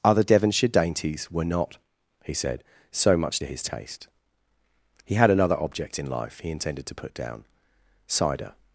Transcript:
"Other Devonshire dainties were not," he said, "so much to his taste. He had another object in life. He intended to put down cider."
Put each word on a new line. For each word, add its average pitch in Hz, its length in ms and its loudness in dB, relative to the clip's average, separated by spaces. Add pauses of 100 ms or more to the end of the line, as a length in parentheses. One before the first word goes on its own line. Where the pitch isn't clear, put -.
"Other 107 200 6
Devonshire 107 460 4
dainties 82 600 -2
were 82 160 -4
not," 85 320 -2 (460)
he 73 100 -8
said, 62 300 -6 (280)
"so 95 240 4
much 82 240 -2
to - 80 -6
his 67 180 -10
taste. - 440 -12 (960)
He 98 100 -4
had 113 160 6
another 95 240 4
object 76 440 -6
in 71 120 -6
life. 60 300 -8
He 82 100 -8
intended 73 360 -6
to - 80 -14
put - 200 -14
down 58 300 -10 (640)
cider." - 500 -4 (180)